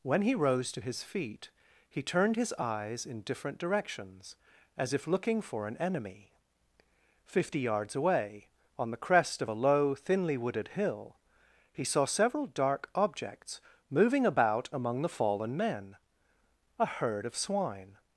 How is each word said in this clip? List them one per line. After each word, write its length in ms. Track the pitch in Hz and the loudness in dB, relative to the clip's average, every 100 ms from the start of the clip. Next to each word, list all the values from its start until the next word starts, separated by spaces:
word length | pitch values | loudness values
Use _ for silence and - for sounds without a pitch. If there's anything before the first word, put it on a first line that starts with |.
When 200 | 131 160 | 2 2
he 100 | 208 | 2
rose 380 | 262 143 127 127 | 2 4 2 0
to 100 | - | -6
his 220 | 107 113 | -6 -8
feet, 480 | - 202 123 107 - _ _ _ _ | -6 -6 -6 -10 -18 _ _ _ _
he 140 | 151 | -8
turned 340 | 135 175 208 | 0 2 2
his 180 | 226 240 - | 2 -2 -2
eyes 480 | 120 107 104 117 | -2 -2 -4 -8
in 160 | - 117 | -8 -10
different 380 | 104 131 147 - | -6 -6 -6 -6
directions 760 | 175 208 - - 95 92 - - _ - _ - | -2 -2 -2 -10 -12 -16 -20 -20 _ -20 _ -6
as 160 | 131 | -2
if 120 | 139 | -2
looking 360 | - 185 233 226 | 0 0 0 -2
for 260 | - 113 104 | -2 -6 -6
an 100 | 120 | -4
enemy. 540 | 175 175 104 95 101 _ _ _ _ _ _ _ _ _ | -2 -2 -6 -14 -20 _ _ _ _ _ _ _ _ _
Fifty 340 | - 190 156 156 | -2 -2 0 -2
yards 360 | 120 107 107 | 0 0 -2
away, 520 | 135 170 165 104 104 - _ _ - | 0 2 2 0 -10 -20 _ _ -6
on 100 | 117 | -6
the 80 | 113 | -4
crest 440 | - 180 156 - | 6 6 6 -4
of 100 | 117 | -4
a 60 | |
low, 400 | 110 135 143 143 | 2 4 6 4
thinly 420 | 139 - 190 175 135 | 0 0 2 2 0
wooded 320 | 120 113 101 | -2 -2 -4
hill, 480 | 185 202 107 101 - _ _ _ _ _ | -2 -2 -2 -10 -18 _ _ _ _ _
he 120 | - | -6
saw 200 | 135 151 | 0 2
several 420 | 139 - 233 302 247 | 2 4 2 2 -4
dark 420 | - 135 139 - | 0 0 0 -2
objects 680 | - 202 - 101 - - - - _ _ | 0 0 0 -10 -10 -14 -16 -16 _ _
moving 340 | 139 233 277 | 4 6 6
about 440 | 233 135 113 110 - | 4 6 4 4 -2
among 300 | 139 120 123 | -2 -2 0
the 60 | 165 | -2
fallen 480 | - 110 101 110 143 | 0 0 0 -2 -2
men 400 | 220 117 98 101 _ _ _ _ _ _ _ - | -2 -4 -10 -20 _ _ _ _ _ _ _ -2
a 80 | 226 | -2
herd 400 | - 127 104 117 | 0 -2 -2 -4
of 80 | |
swine. 640 | - - 202 165 98 95 95 _ | -6 -2 0 -2 -6 -14 -20 _